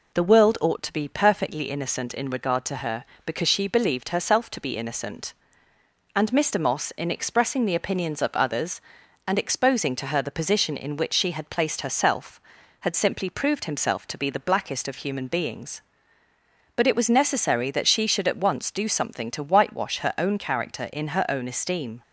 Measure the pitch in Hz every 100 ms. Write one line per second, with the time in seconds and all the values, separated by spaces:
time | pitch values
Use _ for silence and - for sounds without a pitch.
0 | _ - 175 226 214 226 165 - - 156
1 | 147 - 208 202 - 151 131 143 131 -
2 | 123 - 135 127 135 127 - 135 127 113
3 | - - - - - - 196 233 208 127
4 | - 175 - 226 233 - 135 110 117 -
5 | 104 101 - - _ _ _ _ _ _
6 | _ 196 214 254 294 196 143 139 - -
7 | 170 - - 233 240 269 220 170 - 185
8 | 170 147 131 - 131 117 170 - - -
9 | _ _ - 196 - - 254 262 143 127
10 | 135 143 135 - 160 214 - 143 147 147
11 | 160 - 180 156 151 - 160 - 135 -
12 | 175 113 - - - - - _ 180 -
13 | 208 - 185 - 285 302 - 143 131 98
14 | - - 139 135 - 190 - 135 - 131
15 | 143 135 127 170 147 101 131 - _ _
16 | _ _ _ _ _ _ _ - 247 240
17 | 226 240 285 254 - 120 127 - - -
18 | 220 - 180 143 190 139 - - 214 -
19 | 139 - 113 - 143 196 208 - 110 -
20 | 147 - 95 104 - 127 - - 120 147
21 | 151 170 - 135 123 123 - 180 127 120
22 | _